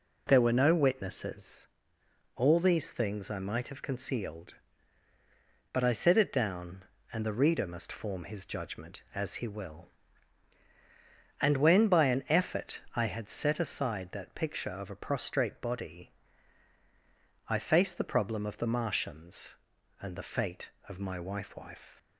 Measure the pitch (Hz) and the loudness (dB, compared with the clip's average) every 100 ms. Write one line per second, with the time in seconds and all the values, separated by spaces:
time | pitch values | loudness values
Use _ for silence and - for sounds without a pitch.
0 | _ _ - 131 120 120 143 170 139 - | _ _ 6 6 6 4 4 6 4 2
1 | 95 - 95 104 - - - _ _ _ | -6 -4 -6 -8 -12 -14 -18 _ _ _
2 | _ _ _ - 131 170 180 170 - - | _ _ _ 2 4 6 6 2 0 -2
3 | 104 104 95 101 98 117 - 135 - 127 | -2 -2 -4 -4 -2 -2 -4 -8 -6 -4
4 | - 123 87 82 87 - _ _ _ _ | -2 -2 -2 -8 -16 -20 _ _ _ _
5 | _ _ _ _ _ _ _ 131 123 117 | _ _ _ _ _ _ _ 0 2 4
6 | 170 190 175 131 107 90 87 95 - _ | 4 4 4 2 0 -2 -8 -10 -16 _
7 | _ 113 110 104 151 151 90 87 - - | _ -4 -2 2 2 2 -2 -4 -10 -6
8 | 107 92 87 101 - 98 82 - 82 - | -4 -4 -6 -10 -6 -6 -6 -10 -12 -16
9 | _ 101 101 - 113 104 90 80 87 _ | _ -6 -4 -4 -6 -6 -8 -10 -18 _
10 | _ _ _ _ _ _ _ _ _ - | _ _ _ _ _ _ _ _ _ -20
11 | - - _ _ 143 139 156 185 220 175 | -20 -20 _ _ 2 6 6 6 6 6
12 | 139 127 - 165 - - - - - - | 4 2 2 2 2 -6 -8 -14 -8 -2
13 | 110 101 104 - 147 151 160 - 127 101 | -2 -2 -6 -2 0 0 -2 -2 -2 -2
14 | 92 101 90 - 156 - - 95 98 101 | -6 -10 -10 -6 -4 -4 -6 -6 -8 -8
15 | - 139 - - 113 - 120 123 85 87 | -4 -4 -2 0 -2 -2 -4 -4 -6 -12
16 | - _ _ _ _ _ _ _ _ _ | -18 _ _ _ _ _ _ _ _ _
17 | _ _ _ _ - 110 - 165 196 - | _ _ _ _ -2 -2 4 4 4 -2
18 | 185 123 101 110 104 - 113 120 113 - | 0 0 0 -2 -4 -2 -2 0 0 -2
19 | - 78 87 - - - _ _ _ _ | -4 -10 -12 -10 -10 -14 _ _ _ _
20 | 98 90 - - 101 90 - _ - 90 | -8 -8 -4 -2 -2 -4 -16 _ -12 -6
21 | 98 90 87 101 107 - 98 98 - - | -4 -4 -4 -6 -6 -12 -14 -16 -18 -20
22 | _ | _